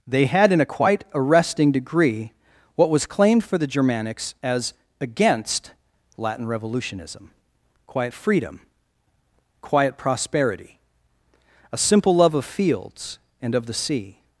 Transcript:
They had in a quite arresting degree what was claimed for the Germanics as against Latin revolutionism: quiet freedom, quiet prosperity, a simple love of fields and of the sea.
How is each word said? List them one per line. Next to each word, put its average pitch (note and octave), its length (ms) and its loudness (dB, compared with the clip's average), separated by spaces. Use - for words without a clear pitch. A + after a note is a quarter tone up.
They C3 180 2
had F#3+ 260 4
in E3+ 100 4
a C3+ 40 4
quite - 380 0
arresting D3+ 580 2
degree C3 640 -2
what E3 140 4
was D3+ 160 2
claimed G#3+ 380 2
for - 140 -4
the D3+ 100 -2
Germanics A#2+ 760 -4
as B2 320 -4
against B2 720 -2
Latin A2 300 -6
revolutionism: A2 840 -8
quiet B2 280 -6
freedom, D#3 480 -2
quiet C#3 360 0
prosperity, B2 800 -4
a - 60 -8
simple G3+ 380 4
love E3+ 180 6
of C#3+ 120 -2
fields - 760 -4
and A#2+ 120 -4
of A#2+ 140 -2
the A#2 60 -10
sea. G#2 480 -6